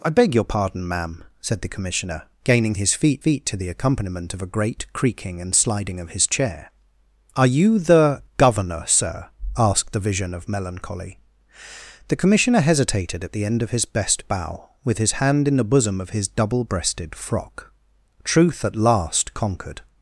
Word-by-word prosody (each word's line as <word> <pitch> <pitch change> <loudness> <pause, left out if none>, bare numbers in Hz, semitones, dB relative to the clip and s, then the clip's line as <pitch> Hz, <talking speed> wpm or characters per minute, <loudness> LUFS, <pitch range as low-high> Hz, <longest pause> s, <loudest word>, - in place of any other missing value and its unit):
"I 160 - +1
beg 225 +4 +4
your 115 -3 +3
pardon, 95 -4 -4
ma'am," 85 -1 -6 0.2
said - - -4
the - - -8
commissioner, 90 -3 -5 0.2
gaining 115 -4 +3
his 100 -1 +3
feet 145 -3 +1
feet 145 -1 -1
to 105 - -1
the 95 -1 -7
accompaniment 90 -4 -3
of 95 - -10
a 95 -1 -10
great 110 +2 -3
creaking 95 -8 -3
and 90 +1 -10
sliding 100 -5 +2
of 85 -2 -12
his 90 0 +4
chair. - - -2 0.6
"Are 130 0 +5
you 195 - +4
the 155 -5 +5
governor, 95 -9 +2
sir?" - - +2 0.3
asked 105 -4 +2
the 110 -3 -4
vision 95 -3 -2
of 85 0 -12
melancholy. 95 -1 -9 0.9
The - - -1
commissioner 215 +5 +5
hesitated 110 - 0
at - - -12
the 105 -1 -4
end 115 +2 -1
of 120 - -5
his 120 -3 +1
best - - 0
bow, - - -7 0.2
with 115 - -1
his 110 -2 +3
hand 140 +1 +1
in 140 - +2
the 125 - +2
bosom 105 -5 +2
of 90 -1 -9
his 105 -3 -2
double 115 +3 -1
breasted 95 -7 -3
"frock." - - -8 0.5
Truth 165 -5 +3
at 110 0 -3
last 110 -6 +2
conquered. 100 -6 -7
105 Hz, 175 wpm, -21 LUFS, 95-130 Hz, 0.9 s, Are